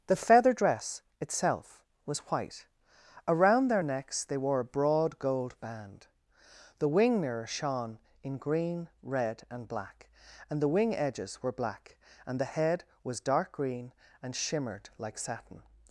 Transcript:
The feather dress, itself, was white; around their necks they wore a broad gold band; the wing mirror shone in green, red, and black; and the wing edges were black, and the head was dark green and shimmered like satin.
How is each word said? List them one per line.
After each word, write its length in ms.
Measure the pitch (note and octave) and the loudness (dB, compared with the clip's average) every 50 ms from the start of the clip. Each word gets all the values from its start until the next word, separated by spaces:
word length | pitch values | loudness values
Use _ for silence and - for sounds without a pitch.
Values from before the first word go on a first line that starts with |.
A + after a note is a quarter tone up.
| _ | _
The 80 | - F#3+ | 0 0
feather 360 | - - - A3+ A#3+ A3+ B3+ | 0 6 8 8 10 10 6
dress, 520 | B3 - G#3 E3+ A#2+ A2 - - - - _ _ _ _ | 4 6 2 2 2 2 -4 -10 -12 -12 _ _ _ _
itself, 680 | D#3 - - - - E3+ B2+ E2 - - - - _ _ _ _ _ | -10 -8 -4 0 0 0 0 0 -6 -16 -20 -20 _ _ _ _ _
was 140 | - D3 - | -8 -8 -8
white; 480 | - - E3 C3+ G#2 - - - - _ _ _ _ _ _ - - - - - _ | -4 -4 -4 -2 -2 -6 -12 -18 -20 _ _ _ _ _ _ -20 -20 -20 -20 -8 _
around 420 | - E3+ D#3+ F#3 G3 A3 B3+ C4+ | 0 4 6 6 6 6 6 4
their 140 | B3+ A#3 G3+ | 2 2 0
necks 440 | E3+ C#3+ C3 C3+ C3+ - - - - | 0 0 -2 -4 -6 -6 -10 -10 -6
they 120 | - D3 | -4 -4
wore 240 | C#3 C3 C#3 C#3 B2+ | -2 0 0 0 0
a 40 | A#2+ | -2
broad 540 | A#2+ - C#3 C#3+ D3 D#3 D#3 D#3+ D#3+ D#3 _ | -2 -2 0 2 4 4 4 2 0 -2 _
gold 400 | - C3+ C3+ C3 B2+ B2 - _ | -2 -2 0 0 -2 -6 -10 _
band; 480 | - A2+ A2+ A2 G#2 G2 G2 - - _ _ _ _ _ _ _ - - - - - - _ _ | -12 -12 -10 -12 -14 -16 -18 -20 -20 _ _ _ _ _ _ _ -20 -20 -20 -20 -20 -20 _ _
the 80 | D#3 D3 | 0 2
wing 320 | D3 F#3+ A3+ B3 A#3+ G#3 | 4 4 4 4 4 2
mirror 260 | D#3+ B2+ A#2+ A#2 A2+ | 0 -2 -4 -4 -6
shone 520 | - - - D#3+ C#3+ C3+ B2+ A#2 A2+ A2 - _ _ _ _ | -8 -8 -4 -4 -2 -2 -2 -4 -6 -10 -14 _ _ _ _
in 140 | - C#3 C3+ | -8 -8 -8
green, 520 | B2+ - C#3+ D3+ E3 E3+ E3+ E3+ E3+ E3+ - _ _ | -6 -2 -2 0 0 0 -2 -4 -6 -8 -10 _ _
red, 400 | - B2+ C3+ C3 A#2+ A2 A2 - - _ | -8 -4 -2 0 0 -2 -4 -6 -12 _
and 180 | B2 B2 A#2 | -12 -12 -10
black; 440 | G2+ A#2 G#2+ F#2+ F#2+ - _ - _ _ - - - - - - _ | -6 -6 -6 -6 -8 -16 _ -20 _ _ -20 -20 -20 -20 -20 -10 _
and 100 | D3+ D3+ | -2 0
the 80 | D3 C#3+ | 0 2
wing 260 | D#3 G3 A3+ A3+ - | 2 2 2 2 0
edges 480 | - D3 C#3 A#2+ - F#2+ G2 - - | 0 -2 -2 -2 -6 -8 -8 -10 -6
were 100 | - B2+ | -6 -6
black, 460 | A#2 - B2 A2 G2 - _ - - _ _ - - - - | -4 -2 -4 -4 -4 -8 _ -20 -20 _ _ -20 -20 -16 -10
and 120 | - B2+ B2+ | -8 -4 -4
the 60 | C3+ | -4
head 400 | - - D#3+ D#3 D#3+ E3+ F3+ - _ _ _ | -4 -2 0 0 0 0 -2 -4 _ _ _
was 180 | _ C3+ B2 A2 | _ -8 -8 -4
dark 320 | _ C#3 C3 D#3 F#3 - | _ 0 0 0 0 -2
green 400 | - - C#3+ C3 B2 B2 B2 B2 _ _ - - - _ | -6 -4 -4 -4 -4 -6 -10 -14 _ _ -20 -20 -20 _
and 160 | - B2+ B2 | -12 -8 -6
shimmered 540 | - - - E3 D3+ C3+ A#2 F#2+ G2+ - - _ - | -6 -4 -4 -2 -2 -4 -4 -8 -10 -14 -20 _ -10
like 180 | A2 G#2+ - | -10 -10 -8
satin. 460 | - - - A#2 - - - F2 - - - - - _ - | -10 -8 -8 -10 -10 -12 -18 -20 -20 -20 -20 -20 -20 _ -20